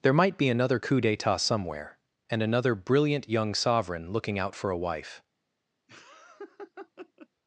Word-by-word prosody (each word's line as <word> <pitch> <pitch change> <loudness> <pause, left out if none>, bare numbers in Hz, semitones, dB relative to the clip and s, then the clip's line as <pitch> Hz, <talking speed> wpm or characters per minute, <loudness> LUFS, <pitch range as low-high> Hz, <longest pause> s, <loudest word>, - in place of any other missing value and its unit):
There 135 - +6
might 180 +5 +5
be 140 -6 +2
another 125 +1 +2
coup 130 +2 +1
d'etat 105 -5 +1
somewhere, 85 -6 -2 0.3
and 115 -1 -1
another 120 +2 +1
brilliant 140 +5 +1
young 110 -2 0
sovereign 95 -6 0
looking 110 -3 -3
out 95 0 -4
for 100 - -4
a 90 - -3
wife! 85 -1 -7
115 Hz, 135 wpm, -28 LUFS, 95-130 Hz, 0.3 s, There